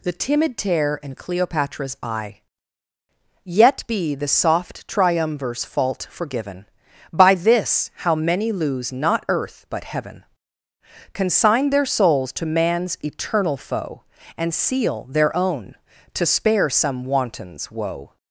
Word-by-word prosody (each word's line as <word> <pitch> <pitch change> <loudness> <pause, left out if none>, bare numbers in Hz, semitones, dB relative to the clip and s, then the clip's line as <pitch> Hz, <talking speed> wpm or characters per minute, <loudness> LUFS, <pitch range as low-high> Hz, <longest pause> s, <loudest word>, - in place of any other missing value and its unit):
The 180 - -1
timid 290 - 0
tear 150 -6 0
in 140 -2 -9
Cleopatra's 150 -5 -3
eye. 110 -3 -6 1.0
Yet 220 +9 +5
be 180 -10 -2
the 145 +1 -5
soft 170 +4 +2
triumvir's 155 - 0
fault 130 0 -3
forgiven, 110 - -8 0.5
By 185 +3 +8
this, 220 +5 +3
how 170 -2 +1
many 175 +8 0
lose 135 -8 -3
not 160 - 0
earth - - -3
but - - -6
heaven! - - -9 0.9
Consign 215 - +3
their 285 0 +2
souls 150 - +3
to 165 - -5
man's 170 +2 0
eternal 155 +1 -2
foe, - - -7 0.3
And 165 0 -2
seal 260 - 0
their 150 +3 +2
own, 175 - -2 0.4
to - - -1
spare 220 -7 +3
some 130 -2 +1
wanton's, 130 -9 -4
woe! - - -8
165 Hz, 125 wpm, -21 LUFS, 135-190 Hz, 1.0 s, By